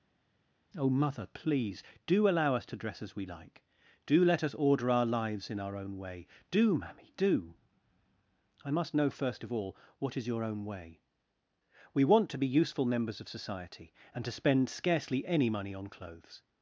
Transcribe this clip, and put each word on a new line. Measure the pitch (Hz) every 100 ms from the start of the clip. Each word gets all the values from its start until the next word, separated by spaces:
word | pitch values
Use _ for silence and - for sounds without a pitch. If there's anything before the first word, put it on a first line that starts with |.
| _ _ _ _ _ _ _ 170
Oh, | 135
mother, | 131 147 131 95
please, | - 156 143 110 92 - - -
do | 196 208
allow | 170 147
us | 123 -
to | 107
dress | 113 -
as | 104
we | - 92
like; | 87 - _ _ _ _ _ -
do | 156
let | 180 165
us | 151
order | 143 143 135 123
our | 123
lives | 117 117 110 104 -
in | 104
our | 98 98
own | 98 95
way, | 95 90 - - _
do, | 202 226 151
mammy, | - - -
do." | - 196 139 82 - _ _ _ _ _ _ _ _ _ _
"I | 143
must | 156 165
know | 147 143
first | - 131 113
of | 104
all | 117 95 - - _
what | 135 131
is | 117
your | 113
own | 113 104
way." | 104 98 82 80 _ _ _ _ _ _ _ _ -
"We | 143
want | 139 220 196
to | 135
be | 135
useful | 135 165 - 127
members | 120 113 107
of | 110
society, | 110 - 95 87 - 82 _ -
and | -
to | 120
spend | - 147 135 127
scarcely | - 180 160 - 131 -
any | 170 120
money | 107 98
on | 95 98
clothes. | - 87 85 - - _ _